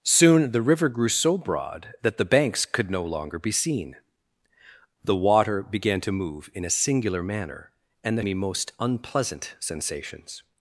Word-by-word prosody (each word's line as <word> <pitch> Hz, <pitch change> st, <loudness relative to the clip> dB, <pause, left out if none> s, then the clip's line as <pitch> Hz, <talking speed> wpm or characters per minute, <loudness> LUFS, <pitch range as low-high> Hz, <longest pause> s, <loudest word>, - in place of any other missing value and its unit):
Soon 160 Hz, -5 st, +7 dB
the 120 Hz, -1 st, 0 dB
river 160 Hz, +4 st, +4 dB
grew 120 Hz, -2 st, -1 dB
so 165 Hz, -, +3 dB
broad 180 Hz, -, -6 dB
that -, -, -1 dB
the -, -, +1 dB
banks -, -, +3 dB
could 95 Hz, -, -2 dB
no 95 Hz, -2 st, -3 dB
longer 80 Hz, -1 st, -7 dB
be 110 Hz, +6 st, -4 dB
seen. 125 Hz, -, -1 dB, 1.1 s
The -, -, +1 dB
water 105 Hz, +1 st, +3 dB
began 100 Hz, -1 st, -2 dB
to 105 Hz, -, -4 dB
move 85 Hz, -6 st, -6 dB
in 90 Hz, -2 st, -7 dB
a 85 Hz, -, -4 dB
singular 115 Hz, -10 st, +1 dB
manner, 95 Hz, -4 st, -8 dB, 0.3 s
and 110 Hz, +1 st, -1 dB
the 115 Hz, -, -2 dB
me 100 Hz, -1 st, -2 dB
most 95 Hz, 0 st, -3 dB
unpleasant 120 Hz, +2 st, -3 dB
sensations. -, -, -7 dB
105 Hz, 165 wpm, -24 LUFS, 95-125 Hz, 1.1 s, Soon